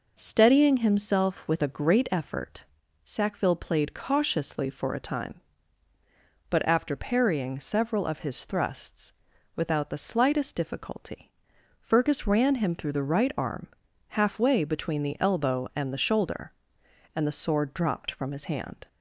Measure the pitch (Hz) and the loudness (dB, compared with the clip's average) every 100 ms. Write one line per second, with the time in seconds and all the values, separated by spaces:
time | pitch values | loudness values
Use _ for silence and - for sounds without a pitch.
0 | _ - - - 226 269 294 262 226 202 | _ -10 -2 6 8 8 6 4 4 2
1 | - 196 190 - - 156 143 - 147 214 | 2 2 2 -2 -4 0 0 0 4 4
2 | - 180 - - - - - _ _ _ | 4 -2 -4 -8 -8 -14 -20 _ _ _
3 | - - 208 - 185 175 - 160 147 - | -10 -2 -2 2 0 0 -2 -2 -2 -6
4 | - 185 196 160 139 - 135 - 139 - | -2 0 2 -2 -4 -4 -6 -4 -4 -4
5 | - 127 - - _ _ _ _ _ _ | -6 -6 -6 -12 _ _ _ _ _ _
6 | _ _ _ _ _ 165 - 165 - 139 | _ _ _ _ _ 0 2 0 0 -6
7 | - 247 240 151 127 135 - 214 226 214 | -2 2 2 0 -2 -6 -2 -2 0 -2
8 | - 156 151 - - 190 139 - - - | -2 -4 -4 -6 -4 -2 -2 -4 -14 -16
9 | - _ _ _ _ - 165 156 147 - | -20 _ _ _ _ -6 0 0 -2 -6
10 | - 226 262 294 277 - 156 - - - | -4 2 2 2 -2 -4 -4 -6 -10 -12
11 | - - - _ _ _ _ _ _ 233 | -12 -16 -16 _ _ _ _ _ _ 2
12 | 254 285 208 208 269 262 202 170 151 143 | 4 0 2 2 2 2 0 -2 -2 -2
13 | 139 170 262 - 127 - - _ _ _ | 0 2 0 -2 -4 -6 -12 _ _ _
14 | _ - 208 - 247 247 147 151 - 147 | _ 0 0 2 2 2 2 -2 -2 -2
15 | 143 - 196 180 135 127 127 - 135 135 | -2 0 0 2 0 0 -2 -4 -4 -4
16 | - 220 185 - - _ _ _ _ _ | 0 0 0 -4 -10 _ _ _ _ _
17 | _ - 147 - - 151 147 - 170 - | _ -2 -2 -2 0 0 0 -2 -2 -2
18 | - - 135 143 - 143 - - - _ | -8 -8 -6 -6 -4 -6 -6 -12 -20 _